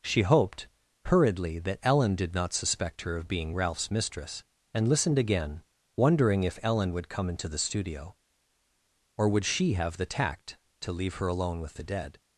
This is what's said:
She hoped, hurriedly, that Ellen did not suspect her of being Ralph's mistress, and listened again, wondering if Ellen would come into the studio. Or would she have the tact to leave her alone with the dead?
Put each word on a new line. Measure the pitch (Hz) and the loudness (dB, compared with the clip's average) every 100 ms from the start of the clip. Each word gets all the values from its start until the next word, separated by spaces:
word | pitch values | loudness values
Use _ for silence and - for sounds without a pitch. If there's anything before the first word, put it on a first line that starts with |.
She | - - | 2 2
hoped, | 95 151 95 - - _ _ _ | 6 6 4 -4 -18 _ _ _
hurriedly, | - 180 131 90 85 82 | 2 4 4 2 -4 -4
that | 87 - | -4 -2
Ellen | 127 143 113 | 2 4 4
did | 95 90 | 2 0
not | 90 90 | 0 -2
suspect | - - - 85 - | -2 -4 -2 -4 -6
her | 87 | -6
of | 85 82 | -6 -2
being | 90 80 | -4 -2
Ralph's | 87 90 82 - | -2 -2 -2 -4
mistress, | 107 - - 71 - _ _ _ | -2 -2 -8 -12 -14 _ _ _
and | 117 110 | 0 2
listened | 139 175 139 | 2 2 2
again, | 113 95 76 78 _ _ _ - | 2 0 0 -8 _ _ _ 2
wondering | 135 165 117 98 | 4 6 4 4
if | 92 - | 2 -2
Ellen | 113 113 95 | 0 0 0
would | 87 90 | -2 -6
come | - 92 | -4 -4
into | 85 85 | -4 -6
the | 76 | -4
studio. | - 104 90 76 80 - _ _ _ _ _ _ _ _ _ - | -4 -4 -4 -8 -12 -18 _ _ _ _ _ _ _ _ _ 0
Or | 107 | 2
would | 101 | 2
she | 92 - 180 | 0 0 0
have | 92 85 - | 0 -2 -4
the | - | -4
tact | - 104 - - - _ _ | -2 -4 -4 -16 -20 _ _
to | - | -8
leave | 87 92 - | -4 -4 -2
her | 92 | -2
alone | 90 90 85 | 0 -2 -4
with | 80 | -8
the | - | -10
dead? | 80 98 - - _ | -8 -6 -6 -14 _